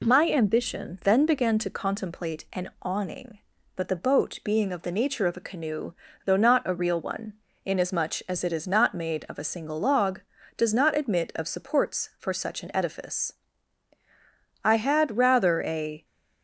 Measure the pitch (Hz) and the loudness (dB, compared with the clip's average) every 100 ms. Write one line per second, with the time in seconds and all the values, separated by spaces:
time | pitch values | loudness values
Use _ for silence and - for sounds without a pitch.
0 | 226 262 330 302 208 226 - - - 185 | 4 4 4 2 4 2 0 -8 -8 -2
1 | - 240 311 294 233 220 196 - 196 196 | 4 4 4 2 2 2 -2 -2 -2 -2
2 | 180 170 165 160 - 180 180 _ 180 196 | -6 -6 -6 -6 -8 -8 -8 _ -4 -2
3 | 190 - - - _ _ _ - - 175 | -4 -8 -14 -20 _ _ _ -6 -2 0
4 | - 277 - - - 214 196 180 180 180 | 4 4 2 -4 0 0 0 -4 -2 0
5 | 277 - 185 175 - 170 160 156 165 - | 0 0 0 -2 -12 -8 -6 -6 -6 -12
6 | - - - 190 226 247 - 175 175 170 | -20 -8 2 4 6 4 0 0 0 0
7 | - - 214 - _ _ - 190 180 180 | -2 -8 -10 -14 _ _ -2 0 0 0
8 | 156 - - 185 180 165 185 202 240 180 | -2 -4 -6 -4 -2 -2 0 2 2 0
9 | 165 156 - 190 156 175 160 156 220 277 | -4 -4 -6 -8 -8 -8 -6 -2 0 2
10 | 196 190 _ _ - - 233 214 294 302 | 0 -2 _ _ -20 -2 0 4 2 2
11 | 277 180 165 - 160 175 - 302 196 - | 0 0 -2 -6 -6 -8 -2 0 0 -4
12 | - _ - 180 165 - 175 190 170 - | -8 _ -6 -4 -6 -8 -4 -2 -2 -4
13 | - - - _ _ _ _ _ _ _ | -10 -6 -8 _ _ _ _ _ _ _
14 | _ _ _ _ _ _ 208 220 233 302 | _ _ _ _ _ _ 2 2 2 2
15 | 302 208 254 254 185 165 - 160 156 151 | 2 2 4 4 4 0 -2 -4 -4 -8
16 | _ _ _ _ | _ _ _ _